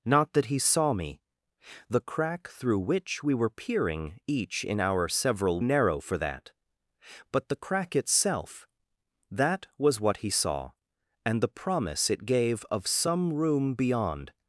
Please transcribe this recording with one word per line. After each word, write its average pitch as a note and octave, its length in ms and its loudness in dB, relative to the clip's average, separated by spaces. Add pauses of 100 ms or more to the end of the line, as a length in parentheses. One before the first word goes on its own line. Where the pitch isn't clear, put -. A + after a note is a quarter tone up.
Not D3 300 4
that C#3+ 120 4
he C3 140 -2
saw D3+ 340 4
me. D#2+ 280 -4 (680)
The B2 120 2
crack E3 460 -4
through A#2 320 0
which D3 440 -2
we C#3+ 100 2
were A2+ 160 2
peering E2+ 760 -4
each C3+ 380 -4
in G#2 160 -2
our F#2 280 2
several F#2 560 0
narrow A#2+ 380 2
for F2 180 -4
that. C#2+ 340 -6 (760)
But - 180 -2
the C#3 80 -2
crack F#3+ 380 -6
itself - 720 0 (640)
that D3 360 0 (120)
was C3+ 200 4
what G#2 200 2
he G#2 120 -4
saw C#2 420 -4 (520)
and A2+ 180 2
the A2+ 60 2
promise A#2+ 600 -2
it G#2 160 -2
gave A#2+ 460 0
of G#2 160 -2
some E3+ 460 0
room D3 420 2
beyond. A2 600 0 (140)